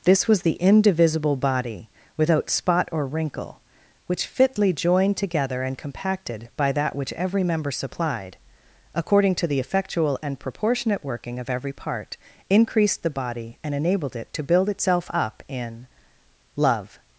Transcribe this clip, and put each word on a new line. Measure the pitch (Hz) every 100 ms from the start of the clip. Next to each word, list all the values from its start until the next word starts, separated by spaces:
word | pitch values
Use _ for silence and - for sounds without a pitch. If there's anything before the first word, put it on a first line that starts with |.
This | - 190 -
was | 208
the | 170
indivisible | - 185 214 202 160 165 156 151
body, | 139 135 131 123 101 - _ _ -
'without | 156 156 -
spot | - - 175 -
or | 160
wrinkle, | 135 156 156 - 92 - _ _ _ _ -
which | 180 -
fitly | - 262 214 202
joined | 156 170 180 196 196
together | 190 156 135 127
and | 131 131
compacted | 143 - 190 190 - 107 117 -
by | 139
that | 135 147 143
which | 135
every | - 180 196
member | 180 165 143
supplied, | - 135 - 165 117 95 - _ _ _ _ _
according | 170 - 202 196 180
to | 156
the | 139
effectual | - 190 - - 151 139
and | 147 139
proportionate | 135 - 214 247 226 208
working | 139 120 - 123
of | 123
every | 127 139
part, | - - 120 - - - - _
increased | 202 226 226 208 -
the | 165
body, | 139 123 117 113 123
and | -
enabled | 143 160 196 143 120
it | -
to | -
build | 143 180 190
itself | 196 - 180 -
up | 175 110 _ -
in | 131 117 113 127 _ _ _ _ _ _ -
Love! | 147 113 92 - _